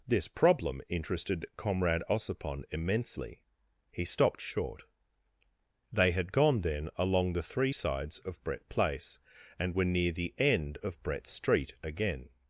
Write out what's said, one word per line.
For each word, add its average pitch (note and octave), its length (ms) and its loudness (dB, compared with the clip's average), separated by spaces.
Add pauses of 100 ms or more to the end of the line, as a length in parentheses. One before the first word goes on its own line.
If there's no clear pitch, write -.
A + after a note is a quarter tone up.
This A2+ 200 2
problem E2+ 600 2
interested F2 560 -2 (120)
Comrade F#2 520 0
Ossipon D2+ 640 -2
immensely. E2 720 -4 (480)
He A2 120 -4
stopped - 380 2
short. - 420 -6 (1080)
They F#2 180 4
had F2+ 200 -2
gone C#3 300 4
then D#2 340 -2
along F#2 380 2
the E2+ 100 -2
three C3+ 300 -2
sides D2 500 -2
of - 260 -10
Brett - 240 -6
Place, D#2+ 500 -2 (400)
and F2+ 160 0
were F2+ 160 4
near F2 200 4
the E2+ 260 -4
end F2 440 0
of - 200 -6
Brett - 260 -4
Street - 540 0
again. D#2+ 480 -4 (200)